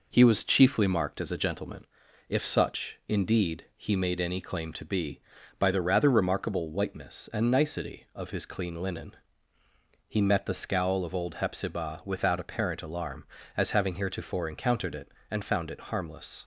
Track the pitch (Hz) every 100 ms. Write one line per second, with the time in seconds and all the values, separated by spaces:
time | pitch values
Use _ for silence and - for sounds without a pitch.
0 | _ - 123 110 - - 131 - 98 87
1 | 71 - 85 87 92 80 78 90 - _
2 | _ _ _ 107 - - - - - -
3 | - 104 90 113 87 82 - _ - 98
4 | 90 87 87 90 - 90 80 - - 95
5 | 78 69 _ - - _ 98 95 87 101
6 | 143 120 92 98 - 95 80 82 101 80
7 | 71 - - 110 117 127 151 - 78 -
8 | _ - 90 90 - - 87 82 95 85
9 | - - _ _ _ _ _ _ _ _
10 | _ 110 101 98 - 98 - 95 92 95
11 | 85 90 87 85 95 - 92 85 80 80
12 | - 95 95 87 - - 101 82 78 85
13 | 80 76 - - - - 98 107 95 87
14 | 98 - - 92 80 76 123 120 90 73
15 | 69 - _ 107 - 98 80 78 - 107
16 | 85 76 - -